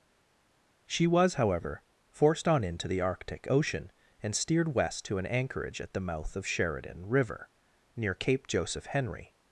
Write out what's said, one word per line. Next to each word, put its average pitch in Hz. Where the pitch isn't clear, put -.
She -
was, 175
however, 87
forced 156
on 156
into 87
the 92
Arctic -
Ocean 135
and 107
steered 160
west 92
to 101
an 95
anchorage -
at -
the 98
mouth 82
of 95
Sheridan 85
River, 123
near 104
Cape -
Joseph 82
Henry. 123